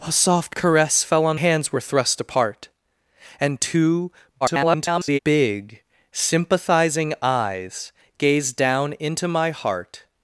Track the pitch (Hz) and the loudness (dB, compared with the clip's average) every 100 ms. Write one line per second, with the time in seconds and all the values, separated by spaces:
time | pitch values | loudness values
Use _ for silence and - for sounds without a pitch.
0 | - - 185 175 - - 175 156 156 - | -2 0 4 2 0 -2 2 4 4 0
1 | - 160 160 156 170 156 143 131 - 139 | 2 2 2 0 0 0 -2 -6 -2 0
2 | 120 - - 135 113 - - _ _ _ | 0 -4 -2 0 0 -4 -20 _ _ _
3 | _ _ - - 143 139 - 165 160 170 | _ _ -20 -4 -2 -2 0 2 2 0
4 | 175 _ _ _ 127 139 160 160 160 170 | -4 _ _ _ 0 2 2 2 0 -2
5 | 175 139 156 151 123 101 104 113 _ _ | 0 0 2 2 2 -2 -8 -20 _ _
6 | _ - - 165 170 185 - 165 165 151 | _ -6 -2 0 0 -2 2 2 2 0
7 | 156 - 127 127 104 95 92 - - _ | -4 -2 0 0 -2 -6 -10 -14 -16 _
8 | _ - 143 147 131 123 131 131 143 147 | _ -2 2 2 -2 0 2 2 -2 -4
9 | 151 160 175 165 165 156 110 92 87 - | -6 -4 -2 -2 -2 -2 -4 -4 -8 -20
10 | _ _ | _ _